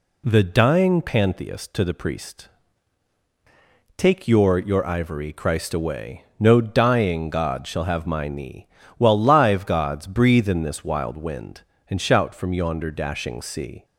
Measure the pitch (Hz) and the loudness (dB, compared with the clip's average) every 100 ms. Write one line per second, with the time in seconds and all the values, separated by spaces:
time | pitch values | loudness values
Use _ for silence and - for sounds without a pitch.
0 | _ _ 120 107 92 117 120 170 185 175 | _ _ 0 2 2 2 4 4 2 0
1 | - 117 95 90 50 - - - 87 85 | 0 0 0 -2 -10 -12 -10 -4 -4 -2
2 | 82 65 - - - _ _ _ _ _ | -8 -8 -14 -20 -20 _ _ _ _ _
3 | _ _ _ _ _ _ _ _ _ - | _ _ _ _ _ _ _ _ _ 0
4 | 185 185 - 113 98 92 98 98 87 87 | 0 2 2 4 6 2 0 -2 0 -4
5 | 82 76 76 - 95 85 - 87 80 65 | -6 -8 -10 -4 -2 -2 -4 -4 -4 -6
6 | 55 64 _ _ 107 120 110 120 120 120 | -12 -16 _ _ 6 6 4 2 2 2
7 | 98 82 80 82 80 65 65 87 82 85 | 0 -2 -4 -2 -4 -4 -6 -6 -4 -4
8 | 82 78 73 71 67 - _ _ - _ | -4 -4 -6 -8 -12 -16 _ _ -20 _
9 | 117 107 113 151 120 98 - 82 73 73 | 2 4 4 4 4 2 0 -2 -2 -6
10 | 95 98 123 123 101 87 78 - 78 76 | -6 2 4 4 2 -2 -2 -8 -6 -6
11 | 62 73 80 67 50 50 _ _ _ 98 | -6 -8 -10 -10 -12 -18 _ _ _ -6
12 | - 120 73 - 90 90 85 82 80 78 | 2 2 2 -6 -4 -2 -2 -4 -6 -6
13 | 73 73 - 60 - - 65 - _ | -8 -6 -10 -10 -10 -10 -10 -14 _